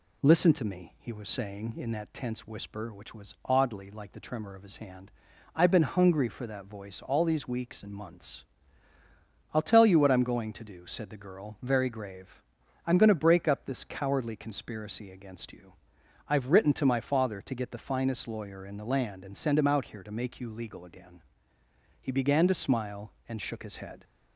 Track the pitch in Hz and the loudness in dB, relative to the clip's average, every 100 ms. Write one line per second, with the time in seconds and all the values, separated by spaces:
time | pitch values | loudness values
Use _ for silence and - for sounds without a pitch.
0 | _ _ 139 165 175 151 110 90 87 _ | _ _ 6 8 6 4 0 -6 -12 _
1 | - 107 104 - 104 101 113 151 117 110 | -10 -8 -6 -4 -6 -6 -6 -6 -4 -4
2 | 107 - 120 110 - 110 - 110 113 101 | -6 -8 -6 -6 -8 -10 -10 -8 -8 -10
3 | 107 110 98 - - 131 131 101 98 107 | -14 -14 -14 -14 0 2 2 -2 -10 -12
4 | 104 110 - 117 101 95 98 - 101 92 | -12 -12 -8 -8 -8 -12 -14 -12 -12 -12
5 | 98 _ _ - - - 175 180 143 - | -18 _ _ -20 -10 2 6 6 4 6
6 | 180 156 120 - 117 104 98 104 98 - | 6 6 0 -2 -8 -8 -10 -12 -10 -10
7 | - 139 170 156 131 123 123 - 101 101 | -2 0 2 0 -2 -4 -4 -10 -10 -10
8 | 95 85 - - _ _ _ _ _ _ | -10 -14 -14 -14 _ _ _ _ _ _
9 | _ _ _ _ _ 156 - 226 226 170 | _ _ _ _ _ -2 6 8 8 6
10 | 143 127 120 123 110 - 107 90 87 - | 6 4 2 0 -4 -8 -12 -14 -12 -10
11 | 101 104 101 95 104 107 123 131 131 113 | -8 -10 -12 -12 -12 -10 0 0 0 -4
12 | 101 92 95 - _ _ _ _ - 175 | -10 -12 -18 -20 _ _ _ _ 2 6
13 | 214 165 160 175 - 139 - - - - | 6 6 6 4 4 0 -2 -8 -8 -4
14 | 139 139 117 110 117 - - 110 104 - | 0 0 -2 -8 -8 -8 -8 -10 -8 -10
15 | 101 95 98 92 - - 95 - _ _ | -10 -14 -16 -14 -14 -16 -20 -20 _ _
16 | _ _ - 147 127 180 180 - 139 120 | _ _ -2 0 6 6 6 4 2 2
17 | - 135 127 101 - 123 127 120 - 131 | 0 0 0 -2 -6 -6 -6 -8 -4 0
18 | 135 127 - 110 101 98 95 101 107 135 | 0 -2 -4 -6 -6 -10 -10 -8 -2 -2
19 | 117 95 98 101 156 147 143 143 - 104 | -2 -6 -10 -4 0 2 4 2 -2 -14
20 | 98 107 123 - 120 110 113 98 90 90 | -8 -6 -6 -6 -10 -8 -8 -10 -14 -18
21 | 87 85 _ _ _ _ _ _ _ _ | -20 -20 _ _ _ _ _ _ _ _
22 | - 127 131 143 180 180 - 120 104 101 | -4 -2 2 4 4 2 2 0 -2 -8
23 | 107 _ - 110 - 117 107 - 95 - | -12 _ -10 -8 -6 -8 -10 -10 -12 -14
24 | _ _ _ | _ _ _